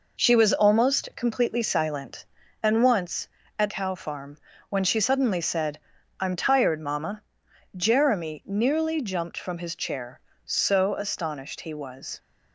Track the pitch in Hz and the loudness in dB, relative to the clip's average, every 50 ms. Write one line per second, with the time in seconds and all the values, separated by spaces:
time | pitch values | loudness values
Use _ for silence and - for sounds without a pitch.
0 | _ _ _ - - - 240 226 226 196 214 - 208 208 214 226 247 269 269 - | _ _ _ -2 2 4 6 6 6 4 4 4 4 6 6 6 4 2 2 0
1 | - - - - - 240 226 - 247 240 - 240 226 - - 170 156 156 147 143 | -4 -8 -8 -2 -2 -2 2 2 0 0 2 -2 -2 0 0 0 0 0 -2 -4
2 | 139 - - - - _ _ _ _ _ _ _ - 214 220 226 240 254 240 196 | -6 -8 -12 -16 -18 _ _ _ _ _ _ _ 0 2 4 6 6 6 4 4
3 | 180 175 - - - _ _ _ _ _ _ - 214 208 - 202 196 190 185 - | 0 -2 -8 -8 -10 _ _ _ _ _ _ -2 -2 -2 -2 -4 -4 -4 -4 -4
4 | - 156 147 139 135 143 143 _ _ - - - _ _ - 196 190 - - 220 | -6 -6 -6 -6 -8 -12 -14 _ _ -20 -20 -20 _ _ 0 0 0 2 0 0
5 | - - 269 262 269 233 190 175 165 - - 165 156 151 151 - _ _ - - | 2 2 2 2 2 2 2 0 -2 -2 -2 0 -2 -2 -4 -6 _ _ -20 -20
6 | _ _ _ _ 190 185 185 - - - 269 269 233 175 160 156 156 143 147 147 | _ _ _ _ -2 -2 -2 0 2 4 4 6 6 4 2 0 -2 -2 -2 -2
7 | 151 180 214 208 _ _ _ _ _ _ _ - _ _ - 185 175 214 233 269 | -2 -4 -6 -8 _ _ _ _ _ _ _ -20 _ _ -8 -2 0 2 4 4
8 | 302 277 214 175 165 156 156 147 _ - 196 208 226 262 302 320 320 320 320 320 | 4 4 2 0 -2 -4 -6 -8 _ -4 -2 0 2 2 2 2 0 0 -2 -2
9 | 254 196 185 175 170 170 - - - 190 175 165 175 165 - - - - 151 131 | -2 -2 -2 -2 -4 -4 -8 -8 -6 -6 -6 -6 -6 -8 -6 -8 -6 -4 -4 -6
10 | 123 120 131 - _ _ _ _ _ - - - - - 202 190 190 202 208 - | -6 -10 -12 -18 _ _ _ _ _ -6 -4 -4 0 2 2 4 4 2 0 -2
11 | 208 - - - 170 156 151 139 135 - - - - 165 156 151 143 131 127 135 | -4 -6 -6 -4 -4 -4 -4 -6 -8 -10 -12 -10 -8 -8 -8 -6 -8 -10 -10 -12
12 | - - - - _ _ _ _ _ _ | -12 -12 -12 -14 _ _ _ _ _ _